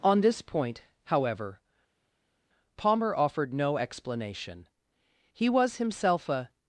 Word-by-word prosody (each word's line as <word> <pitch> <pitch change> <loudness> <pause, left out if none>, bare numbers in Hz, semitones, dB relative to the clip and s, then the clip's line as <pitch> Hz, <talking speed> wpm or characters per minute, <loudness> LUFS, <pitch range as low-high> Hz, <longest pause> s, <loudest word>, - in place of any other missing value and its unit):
On 200 +1 +6
this 225 +2 +4
point, 125 -8 -4 0.2
however, 110 -9 -1 1.1
Palmer 215 0 +2
offered 145 -2 0
no 145 +1 +1
explanation. 110 -8 -7 0.7
He 230 - +1
was 250 -1 +3
himself 200 -7 +1
a 130 -4 -2
145 Hz, 110 wpm, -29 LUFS, -, 1.1 s, On